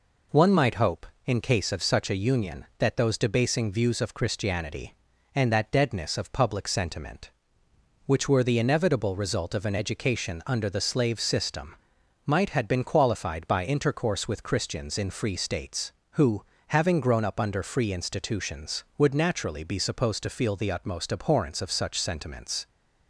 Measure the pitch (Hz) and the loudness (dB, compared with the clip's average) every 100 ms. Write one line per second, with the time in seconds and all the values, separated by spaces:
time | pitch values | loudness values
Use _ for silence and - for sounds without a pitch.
0 | _ _ _ 143 185 190 123 98 107 85 | _ _ _ 6 6 6 4 4 2 2
1 | - _ - 123 - 117 - 95 - 117 | -10 _ -2 -2 2 2 2 -2 0 0
2 | - 98 107 131 92 71 - _ 113 - | 0 -2 2 0 -2 -8 -16 _ 0 2
3 | 117 - 113 123 120 - 110 98 120 113 | 0 2 2 2 2 0 -2 2 0 0
4 | 113 - 113 - 104 90 78 69 - _ | -4 -2 -4 0 -2 -2 -4 -8 -10 _
5 | _ _ _ 139 123 110 107 135 143 98 | _ _ _ 0 2 2 2 2 2 0
6 | 76 - 95 - 117 101 - - 87 - | -4 -6 -4 0 2 0 -2 -2 -2 -6
7 | - - - _ _ _ _ _ _ _ | -12 -14 -18 _ _ _ _ _ _ _
8 | - 135 - 135 123 117 117 156 180 135 | 0 0 4 4 4 4 4 4 2 2
9 | 104 92 98 101 85 107 104 98 104 113 | 0 -2 -2 -2 -2 -2 0 -2 -2 -2
10 | 135 113 - 85 - 123 104 98 - 127 | 0 -2 -4 -8 -2 -2 0 -2 -2 0
11 | 120 113 - - - - 73 - _ _ | 0 0 -2 0 -2 -6 -12 -18 _ _
12 | _ _ - 156 196 147 110 127 123 160 | _ _ 0 2 2 0 0 0 2 4
13 | 131 101 90 80 - 98 90 143 151 - | 4 2 -4 -6 0 0 0 0 0 0
14 | 117 98 - 104 - 120 - 80 73 - | -2 -2 -4 -6 -2 -2 -2 -6 -6 -4
15 | 95 - 113 90 - 90 67 - - _ | -4 -2 -4 -4 -4 -4 -6 -8 -8 _
16 | _ - 135 104 _ _ _ 151 170 170 | _ 2 2 2 _ _ _ 0 2 2
17 | 127 113 104 - 107 98 - - 110 92 | 2 2 2 0 -2 -2 -2 0 0 -2
18 | - 98 - 101 - 73 76 - - - | -4 -6 -4 -6 -4 -8 -8 -8 -10 2
19 | 147 139 170 - 98 76 80 98 - - | 2 4 0 -2 -6 -6 -6 -2 -2 0
20 | 117 101 - - 117 98 104 85 - 85 | -2 -2 -6 -2 -2 0 -2 -2 -4 -6
21 | - 104 - 139 76 - 98 - 85 - | -6 -4 2 2 2 -6 -4 -4 -2 -2
22 | - 78 76 64 - - - _ _ _ | -4 -4 -8 -12 -8 -8 -8 _ _ _